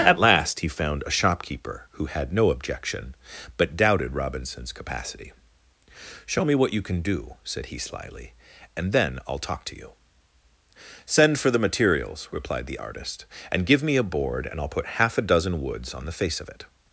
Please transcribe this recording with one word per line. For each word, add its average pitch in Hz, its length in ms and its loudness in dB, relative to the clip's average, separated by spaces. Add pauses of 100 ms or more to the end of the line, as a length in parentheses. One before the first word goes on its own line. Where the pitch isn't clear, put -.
At 90 160 8
last 92 440 6
he 85 60 0
found 76 360 0
a - 80 -6
shopkeeper - 800 -2
who - 140 -4
had 73 260 -4
no 101 200 4
objection, - 680 -6 (400)
but 82 180 2
doubted 90 400 2
Robinson's 65 560 -6
capacity. - 600 -10 (920)
"Show - 200 0
me 147 100 4
what 131 180 4
you 104 80 0
can 92 200 -2
do," 82 420 -4
said - 240 -8
he - 120 -10
slyly, - 540 -12 (440)
"and 95 160 -2
then 76 340 2
I'll 69 160 -4
talk - 220 -6
to - 120 -12
you." - 180 -18 (1080)
"Send 151 320 6
for 131 140 2
the 113 160 4
materials," 82 640 2
replied 64 360 -6
the 65 120 -8
artist, - 460 -12 (260)
"and 90 160 0
give 139 160 4
me 147 140 2
a 123 60 4
board 69 440 -2
and - 140 -8
I'll 71 80 -4
put - 340 -4
half 117 140 2
a 113 100 0
dozen 85 340 4
woods 62 320 -6
on 64 120 -10
the - 140 -8
face 87 200 -2
of - 100 -10
it." - 160 -18 (280)